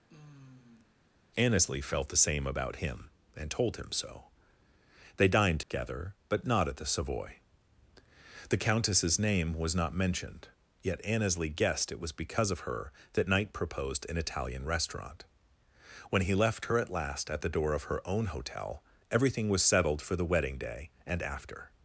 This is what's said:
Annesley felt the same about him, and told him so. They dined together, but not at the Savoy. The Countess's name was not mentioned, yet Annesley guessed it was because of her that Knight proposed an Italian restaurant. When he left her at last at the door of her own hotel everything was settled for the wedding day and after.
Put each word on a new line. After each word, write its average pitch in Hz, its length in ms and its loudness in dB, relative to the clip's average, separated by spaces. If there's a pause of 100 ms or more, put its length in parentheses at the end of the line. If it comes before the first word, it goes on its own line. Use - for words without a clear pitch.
(1400)
Annesley 95 460 4
felt 71 280 -2
the - 60 -6
same 71 300 4
about 65 300 -4
him, 60 340 -8 (260)
and 76 140 -8
told 117 280 -2
him - 140 -10
so. - 340 -6 (880)
They 98 120 8
dined 92 320 6
together, 65 540 -6 (160)
but 107 160 0
not 101 220 4
at 69 80 -6
the - 100 -8
Savoy. 64 520 -4 (1120)
The 104 80 4
Countess's 104 600 2
name 92 360 2
was 80 200 -2
not 85 220 0
mentioned, - 540 -2 (340)
yet 87 200 -4
Annesley 98 460 0
guessed 82 420 0
it 57 80 -8
was 80 120 -6
because - 400 -2
of 82 80 -2
her 57 320 -6 (220)
that 95 160 0
Knight 98 260 2
proposed 69 560 -4
an 82 80 -4
Italian 65 480 -4
restaurant. - 600 -4 (840)
When 95 140 4
he 95 120 4
left 110 300 4
her 117 140 2
at 117 100 -2
last 73 420 -4
at 73 120 -2
the 82 60 0
door 78 240 2
of 73 120 -2
her - 200 -4
own 107 220 0
hotel 57 560 -8 (260)
everything 117 400 2
was 95 120 4
settled 78 400 4
for - 140 -2
the 87 100 -2
wedding 73 320 0
day 60 320 -8 (160)
and 85 160 -2
after. - 500 -10 (140)